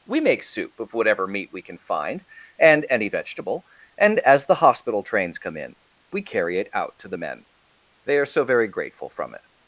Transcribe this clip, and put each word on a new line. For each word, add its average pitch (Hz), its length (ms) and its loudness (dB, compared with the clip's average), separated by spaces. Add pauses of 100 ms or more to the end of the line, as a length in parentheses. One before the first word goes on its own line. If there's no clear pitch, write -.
We 262 140 -2
make 185 240 2
soup - 360 -8
of 110 140 -8
whatever 107 340 2
meat 98 240 -6
we 92 100 -12
can 87 160 -18
find 90 460 -6 (360)
and 156 300 6
any 107 200 0
vegetable, - 560 -8 (320)
and 214 220 4
as 139 260 6
the 180 100 4
hospital 120 480 2
trains 92 340 -2
come 82 200 -10
in 65 180 -12 (360)
we 202 100 -6
carry 92 380 -2
it 104 140 -6
out 92 260 -6
to - 80 -18
the 92 100 -8
men. 76 300 -12 (600)
They 143 120 0
are 143 80 2
so 143 200 0
very 120 220 2
grateful 76 420 -8
from 62 260 -10
it." 50 60 -18 (260)